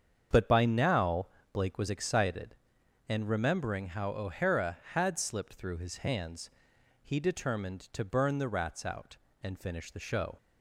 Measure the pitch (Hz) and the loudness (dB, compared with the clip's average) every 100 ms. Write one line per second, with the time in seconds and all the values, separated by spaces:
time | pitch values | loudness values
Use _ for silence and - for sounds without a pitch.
0 | _ _ _ 117 - 117 117 113 156 156 | _ _ _ 4 8 6 6 4 4 4
1 | 90 85 92 - _ 104 95 - 104 101 | 4 0 -4 -12 _ -2 -2 0 -2 -2
2 | - 120 95 85 - - _ _ _ _ | 0 2 2 0 -12 -16 _ _ _ _
3 | - 107 107 110 123 185 127 98 98 95 | -4 -2 0 2 2 0 -2 -4 -4 -4
4 | 101 101 101 - 185 156 87 85 - 165 | -4 -4 -6 -2 2 2 0 -4 -6 -2
5 | 190 170 - 107 - - 92 85 90 - | -2 -2 -4 -4 -6 -8 -6 -6 -6 -4
6 | - 117 82 85 - _ _ _ _ _ | -2 -2 -4 -10 -16 _ _ _ _ _
7 | - 143 175 175 139 110 95 92 - - | -4 -2 0 -2 -2 -2 -4 -8 -10 -8
8 | 101 127 139 143 135 101 80 - 92 98 | -2 0 2 0 0 0 -2 -4 -8 -8
9 | - - _ _ 95 95 95 85 - 95 | -12 -20 _ _ -10 -6 -6 -6 -8 -12
10 | - 107 85 - _ _ | -4 -4 -4 -8 _ _